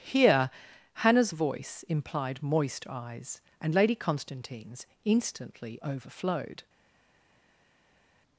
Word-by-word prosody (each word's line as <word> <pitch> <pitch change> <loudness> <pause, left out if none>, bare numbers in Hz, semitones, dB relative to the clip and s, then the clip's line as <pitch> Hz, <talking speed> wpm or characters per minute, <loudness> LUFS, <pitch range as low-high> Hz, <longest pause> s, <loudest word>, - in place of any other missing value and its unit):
Here 135 - +6 0.5
Hannah's 230 -1 +6
voice 155 -4 -4
implied 145 -4 -3
moist 145 -2 -1
eyes, 120 0 -9 0.2
and 160 0 -1
Lady 215 +5 +5
Constantine's 130 - -6 0.2
instantly 210 - -1
overflowed. 145 +4 -5
150 Hz, 80 wpm, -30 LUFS, 130-185 Hz, 0.5 s, Here